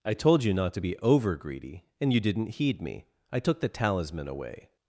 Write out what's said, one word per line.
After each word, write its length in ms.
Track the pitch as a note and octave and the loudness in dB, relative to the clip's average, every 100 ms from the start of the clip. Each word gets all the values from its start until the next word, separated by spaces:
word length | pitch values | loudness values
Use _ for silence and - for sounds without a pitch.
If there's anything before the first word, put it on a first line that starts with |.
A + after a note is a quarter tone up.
I 100 | G#2+ | -2
told 300 | G#2+ D#3 E3 | 2 4 4
you 100 | A#2 | 4
not 200 | F#2+ F#2 | 2 0
to 80 | F#2 | -2
be 180 | F2 - | -4 0
over 360 | A2+ C#3+ G#2+ D#2 | 4 4 4 -2
greedy, 500 | D2+ C2+ C2 E2+ _ _ | -6 -10 -10 -16 _ _
and 140 | C#3 | 2
you 60 | A#2+ | 2
didn't 360 | G#2 G2+ A2+ - | 2 0 -4 -2
heed 240 | D3 F#2+ | -2 -2
me, 260 | D#2 G#1 - _ _ | -6 -10 -16 _ _
I 80 | - | -2
took 200 | - D#3+ | 0 0
the 80 | C#3 | -4
talisman 600 | - A2 F#2 D#2 E2 C#2 | -2 0 0 -2 -6 -8
away." 420 | C#2 B1 - - _ | -8 -10 -12 -18 _